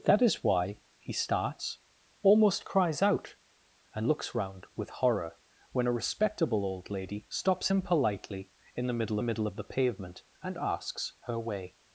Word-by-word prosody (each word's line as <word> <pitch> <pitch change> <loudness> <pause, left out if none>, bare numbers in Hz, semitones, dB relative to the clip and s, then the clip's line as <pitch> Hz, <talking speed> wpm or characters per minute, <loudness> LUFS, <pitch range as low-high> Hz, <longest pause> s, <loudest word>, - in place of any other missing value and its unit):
That 210 - +6
is 240 -3 +4
why 95 +2 +1 0.2
he - - -8
starts, - - -1 0.4
almost 205 -1 +7
cries 180 -5 +2
out, 200 0 +2 0.6
and 110 +2 -2
looks 155 - 0
round 95 -5 -4
with - - -5
horror 105 -10 0 0.3
when 125 -1 +1
a - - +4
respectable 135 - +1
old 95 -1 -5
lady 100 +1 -5
stops 190 0 +1
him 195 0 +3
politely 110 - 0 0.2
in 125 +1 -2
the 125 - 0
middle 110 -2 -1
middle 115 -2 0
of 105 - -4
the - - -5
pavement 100 -9 -2 0.2
and - - -5
asks - - -3
her 115 -1 -2
way. 100 -5 -5
115 Hz, 160 wpm, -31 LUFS, 100-165 Hz, 0.6 s, almost